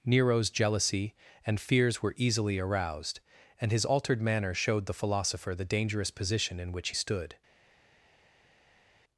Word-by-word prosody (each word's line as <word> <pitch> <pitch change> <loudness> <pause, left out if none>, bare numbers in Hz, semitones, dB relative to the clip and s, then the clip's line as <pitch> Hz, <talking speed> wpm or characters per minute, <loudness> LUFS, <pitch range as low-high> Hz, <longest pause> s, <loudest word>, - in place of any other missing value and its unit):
Nero's 120 -4 +4
jealousy 105 0 +1 0.3
and 110 -2 0
fears 125 0 +3
were 105 - -2
easily 110 -5 +2
aroused, 95 -5 -3 0.4
and 115 -3 -1
his 115 -1 +3
altered 135 -3 +2
manner 110 -4 0
showed 105 +2 +1
the - - -4
philosopher 100 -2 -1
the 95 +2 -6
dangerous 105 -1 -1
position 100 -3 -1
in 90 0 -8
which 90 -1 -4
stood. - - -2
105 Hz, 130 wpm, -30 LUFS, 95-115 Hz, 0.4 s, Nero's